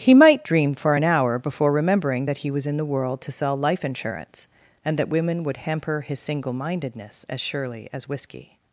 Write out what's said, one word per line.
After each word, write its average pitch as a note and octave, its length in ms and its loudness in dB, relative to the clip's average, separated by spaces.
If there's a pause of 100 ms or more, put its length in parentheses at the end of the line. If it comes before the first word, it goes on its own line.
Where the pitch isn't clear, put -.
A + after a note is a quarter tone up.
He B3+ 120 10
might D4+ 320 8
dream D3 300 2
for D3 200 2
an D3 100 2
hour C3+ 360 2
before D3 320 0
remembering D3 560 0
that C#3 140 -4
he D3 120 -4
was C#3 160 -4
in D3 120 -2
the D#3 60 -2
world C3+ 360 -2
to - 120 -10
sell C#3 240 -2
life D3 280 0
insurance A2 640 -8 (360)
and D#3 140 -2
that C#3 100 -2
women E3+ 360 -2
would C#3+ 140 -4
hamper D#3 420 -4
his C#3 180 -8
single C#3 340 -6
mindedness C3 800 -8
as C3 100 -8
surely B2 520 -8
as C3+ 160 -10
whiskey. C#3 480 -12 (160)